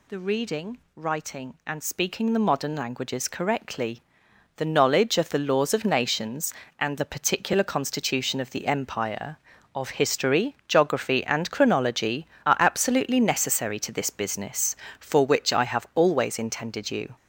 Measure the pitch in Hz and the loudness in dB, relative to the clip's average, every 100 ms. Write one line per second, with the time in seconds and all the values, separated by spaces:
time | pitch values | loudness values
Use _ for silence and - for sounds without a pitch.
0 | _ 196 185 220 233 151 185 247 _ - | _ -6 -2 -2 -2 -6 -6 -12 _ -8
1 | 160 156 - 139 131 - - 156 - - | -4 -2 -4 -10 -12 -12 -8 -8 -8 -4
2 | 185 - 226 226 202 139 147 151 120 127 | -4 0 0 2 4 2 0 -4 -6 -6
3 | 127 127 - - 180 233 - - 117 117 | -6 -4 -6 -4 -2 -2 -4 -4 -4 -6
4 | _ _ _ _ _ - 156 156 131 151 | _ _ _ _ _ -4 2 4 6 6
5 | 226 - 160 147 143 135 143 220 220 139 | 4 2 2 0 2 2 2 2 2 2
6 | 123 - 110 135 - - - - 147 143 | 2 -2 -4 -6 -6 -8 -20 -6 -4 -2
7 | 143 - - - - 196 196 147 135 - | -6 -4 -2 -2 0 0 0 -2 -4 -6
8 | - 131 127 135 123 - - 143 135 - | -2 -2 -2 -4 -4 -4 -2 -2 -2 -4
9 | 110 104 127 156 _ - _ 135 131 - | -4 -4 -8 -12 _ -20 _ -8 -8 0
10 | 143 - 135 143 254 - - 160 147 135 | 0 0 2 2 2 -6 2 4 4 0
11 | - 131 - 151 165 - 269 151 123 120 | 0 -2 0 -2 -2 2 4 4 2 0
12 | 110 123 - - 151 - 175 - - 254 | -2 -4 -8 -4 0 4 4 2 0 0
13 | - 254 208 - - - 113 107 - 110 | 2 2 4 2 0 -2 -2 -4 -6 -4
14 | - - 98 - 101 - - - - - | -6 -4 -6 -4 -6 -4 -4 -4 -14 -18
15 | - 151 135 143 - 117 120 120 - - | 2 2 4 2 2 0 0 -2 -2 2
16 | 180 143 117 - 113 - 117 107 104 107 | 4 4 0 -2 -6 -6 -8 -8 -6 -6
17 | - 123 | -8 -14